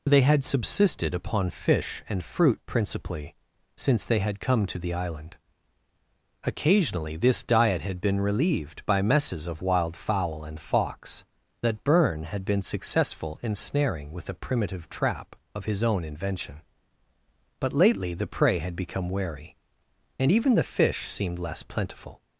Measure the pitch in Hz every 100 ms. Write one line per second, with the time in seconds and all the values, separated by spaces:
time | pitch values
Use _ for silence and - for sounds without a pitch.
0 | - 139 131 151 - 127 110 - 202 -
1 | 80 90 - 107 92 - - 123 - -
2 | - 101 - - 165 - - 120 104 -
3 | - 82 73 _ _ _ _ - - 120
4 | - 110 104 101 - 123 98 92 85 85
5 | 90 78 80 - _ _ _ _ _ _
6 | _ _ _ _ - - 151 208 160 87
7 | 78 80 120 123 - 113 113 95 98 90
8 | 101 98 101 104 180 113 76 - - 98
9 | 101 143 - 82 82 78 92 90 85 82
10 | - 101 87 78 78 78 - 117 80 -
11 | - - - _ _ _ 117 110 - 170
12 | 131 78 80 104 95 101 - 98 - 160
13 | 151 - 78 78 117 104 - 143 143 80
14 | 73 87 - - - 123 104 92 - -
15 | 131 82 - - _ 101 104 101 117 98
16 | 80 76 98 95 - 73 _ _ _ _
17 | _ _ _ _ _ _ 131 139 202 110
18 | 90 87 104 - 139 92 85 87 90 98
19 | 90 95 92 71 73 _ _ _ _ _
20 | _ - 135 214 262 208 - - 127 -
21 | - - 92 87 82 80 - - 95 -
22 | - - _